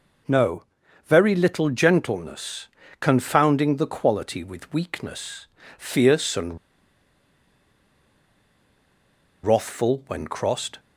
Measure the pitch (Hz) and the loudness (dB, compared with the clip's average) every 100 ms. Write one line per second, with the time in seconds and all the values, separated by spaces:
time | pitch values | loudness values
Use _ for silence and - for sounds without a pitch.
0 | _ _ - 135 107 85 _ _ _ _ | _ _ 0 2 2 -2 _ _ _ _
1 | _ 170 208 185 175 - 156 123 160 180 | _ 6 6 2 0 0 -2 2 4 4
2 | - 95 80 67 - - - _ - - | 0 -8 -8 -14 -14 -14 -18 _ -20 -4
3 | - 131 - 151 151 139 147 143 143 - | 2 2 4 4 4 2 0 0 -4 0
4 | 131 101 82 92 90 90 - 151 175 - | 0 0 -4 -10 -10 -14 -8 -6 -6 -10
5 | 104 - - - - _ - - - - | -12 -12 -14 -16 -20 _ -20 -18 -4 2
6 | 127 160 - - 85 85 _ _ _ _ | 4 4 -2 -6 -8 -12 _ _ _ _
7 | _ _ _ _ _ _ _ _ _ _ | _ _ _ _ _ _ _ _ _ _
8 | _ _ _ _ _ _ _ _ _ _ | _ _ _ _ _ _ _ _ _ _
9 | _ _ _ _ 101 110 - - 120 135 | _ _ _ _ 0 0 0 -4 -2 -2
10 | - 87 80 - 101 123 - - _ | -6 -12 -10 -4 -4 -4 -8 -14 _